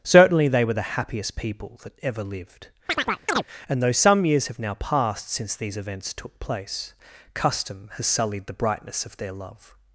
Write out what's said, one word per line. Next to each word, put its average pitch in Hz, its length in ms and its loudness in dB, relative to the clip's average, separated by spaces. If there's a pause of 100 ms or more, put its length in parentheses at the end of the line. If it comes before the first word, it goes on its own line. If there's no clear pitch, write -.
Certainly 175 440 8
they 123 180 4
were 113 80 -2
the 107 80 0
happiest - 540 -6
people 107 480 -8
that - 180 -14
ever 113 220 -4
lived, 98 440 -12 (1000)
and 131 120 0
though 123 100 4
some 202 340 6
years 147 220 2
have - 120 -10
now 107 160 -4
passed 117 560 -2
since - 240 -6
these 104 220 -6
events 98 360 -8
took - 260 -16
place, - 540 -8 (400)
custom 104 640 -4
has - 120 -4
sullied 104 400 -2
the 98 60 -12
brightness - 520 -4
of - 120 -14
their 98 160 -8
love. 98 420 -16 (200)